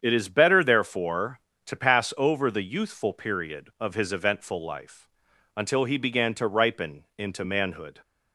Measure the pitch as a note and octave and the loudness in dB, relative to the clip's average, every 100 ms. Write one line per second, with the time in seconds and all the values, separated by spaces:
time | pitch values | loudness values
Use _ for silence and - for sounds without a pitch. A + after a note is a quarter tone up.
0 | A#2+ A#2 F#2 F#2+ E3+ F#3+ C#3 A2+ F#2+ G2 | 2 0 2 4 6 6 6 4 4 -4
1 | E2+ E2+ A2 C3 _ _ - G#2 C3 B2 | -2 -2 -4 -8 _ _ -14 -2 4 4
2 | A2+ - C#3 D3+ C3+ G#2 F#2 D3+ A3 - | 2 0 0 2 -2 -2 -4 -6 -6 -4
3 | G#2+ - A2+ F#2+ D#2+ D2+ - _ A2 G2+ | -6 -4 -6 -6 -6 -10 -14 _ -6 -2
4 | G2 F#2+ G2+ G2+ - F2+ E2 D2 - - | -4 0 0 -2 -6 -8 -6 -10 -12 -20
5 | _ _ _ _ _ - G#2 C3+ B2+ C#3 | _ _ _ _ _ -8 -2 0 0 -2
6 | B2+ B2 A#2 G#2+ A2+ G#2 A2+ - E2 D2 | -2 0 0 0 0 2 2 0 -10 -10
7 | _ - G#2 F2+ F#2 G2+ F#2+ E2 D2+ - | _ -10 -8 -6 -4 -2 -2 -6 -16 -18
8 | _ _ _ | _ _ _